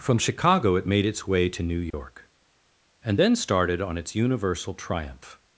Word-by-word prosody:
From 130 Hz, -3 st, +2 dB
Chicago 160 Hz, -, +3 dB
it 95 Hz, -, -4 dB
made 100 Hz, +1 st, +3 dB
its 110 Hz, 0 st, -3 dB
way 90 Hz, -2 st, +2 dB
to 90 Hz, -, -7 dB
New 85 Hz, 0 st, -3 dB
York, 80 Hz, -5 st, -9 dB, 0.8 s
and 100 Hz, -3 st, -1 dB
then 235 Hz, +5 st, +5 dB
started 90 Hz, -, 0 dB
on 90 Hz, -4 st, -4 dB
its 85 Hz, +2 st, -8 dB
universal 110 Hz, -5 st, -1 dB
triumph. 65 Hz, -6 st, -9 dB
95 Hz, 170 wpm, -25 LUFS, 85-110 Hz, 0.8 s, then